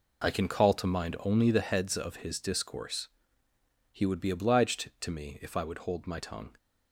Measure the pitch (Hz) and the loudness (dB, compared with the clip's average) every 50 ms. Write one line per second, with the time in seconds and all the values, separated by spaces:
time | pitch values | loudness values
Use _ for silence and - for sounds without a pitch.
0 | _ _ _ _ - 87 - - 98 87 - - 110 101 98 - - 92 92 90 | _ _ _ _ -2 -2 0 0 -2 -2 4 6 6 6 6 4 0 0 0 0
1 | 85 85 - - - 98 104 113 117 117 110 107 - - 107 95 92 98 - - | -2 -2 -6 -4 0 2 4 6 6 6 4 4 2 2 0 0 0 -2 -4 -4
2 | - - - - - 85 80 - - 98 87 - - - - 60 - - - - | -6 -8 -10 -8 -8 -8 -8 -4 -4 -2 -2 -2 -4 -6 -8 -10 -8 -8 -8 -8
3 | - _ _ _ _ _ _ _ _ _ _ _ _ _ _ _ _ _ _ - | -10 _ _ _ _ _ _ _ _ _ _ _ _ _ _ _ _ _ _ 0
4 | 101 95 95 85 - 95 92 85 95 117 123 123 117 - - - - - _ _ | 2 2 2 0 0 -2 -2 0 2 4 6 6 6 4 0 -6 -6 -12 _ _
5 | - - 85 78 73 73 71 - - - - 90 82 78 85 - - - 90 82 | -6 -6 -6 -6 -6 -10 -10 -12 -14 -4 -4 -4 -4 -4 -6 -6 -4 -4 -4 -4
6 | - 90 85 80 - - - 53 55 - - _ _ _ _ _ _ _ | -4 -6 -6 -6 -8 -10 -10 -12 -12 -14 -18 _ _ _ _ _ _ _